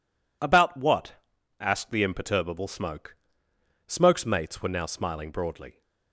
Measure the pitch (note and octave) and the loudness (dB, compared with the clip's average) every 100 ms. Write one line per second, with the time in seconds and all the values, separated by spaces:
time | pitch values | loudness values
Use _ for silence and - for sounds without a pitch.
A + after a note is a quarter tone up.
0 | _ _ _ _ D3 F3+ E3+ C3+ C#3+ A#2 | _ _ _ _ 4 6 6 2 2 2
1 | - - _ _ _ _ G2+ G2 - A2 | 0 -20 _ _ _ _ -2 -2 -2 0
2 | G2 F2+ - G2+ F2 E2+ F#2+ - F#2 D2+ | 0 -2 -2 -2 -2 -6 -8 -6 -8 -8
3 | - _ _ _ _ _ _ _ _ - | -16 _ _ _ _ _ _ _ _ 4
4 | F3 E3+ A#2 F#2+ D#2+ - F#2+ F2+ E2 - | 4 4 0 -2 -2 -6 -4 -4 -6 -4
5 | F#2 D#2 D#2 D2+ E2+ - C2+ _ _ _ | -4 -4 -8 -4 -6 -6 -18 _ _ _
6 | _ | _